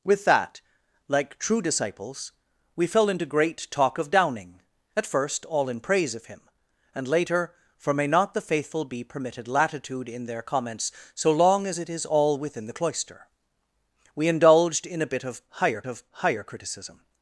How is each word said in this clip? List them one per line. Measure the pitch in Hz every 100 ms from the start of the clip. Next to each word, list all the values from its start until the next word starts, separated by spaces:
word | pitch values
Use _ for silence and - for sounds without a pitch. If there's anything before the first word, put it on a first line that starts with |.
With | 180 196
that, | 190 131 92 - _ _ _ _ -
like | 139 139 -
true | - 226
disciples, | 170 - 110 - 104 135 - _ _ _ _
we | - 175
fell | 226 208
into | 185
great | 170 147 165 - -
talk | - 135 -
of | 151
Downing, | 190 170 113 90 90 _ _ _ -
at |
first | 214 139 139 -
all | - 156 131
in | 117
praise | - 196 147
of | 110
him, | - - _ _ _ _ _
and | - 127
later | 160 170 175 170 _ _ _
for | -
may | 143 143
not | 165 196
the | 214
faithful | - 156 147 160
be | 139 123
permitted | 120 143 127 123 113
latitude | 139 156 143 - 131 120
in | 120
their | 117 117
comments | - 143 120 110 - - -
so | - 160
long | 156 180 196
as | 196 165
it | 170
is | 165
all | - 151 147 143
within | 147 127 107
the |
cloister? | - 165 - - - - _ _ _ _ _ _ _ _
we | - 160
indulged | 165 160 160 170 151
in | 151 170
a | 156
bit | 131
of | 131 117 _
higher | - 180 104
of | 127 117 _
higher | - 180 110
criticism. | - 107 - - 90 87 _ _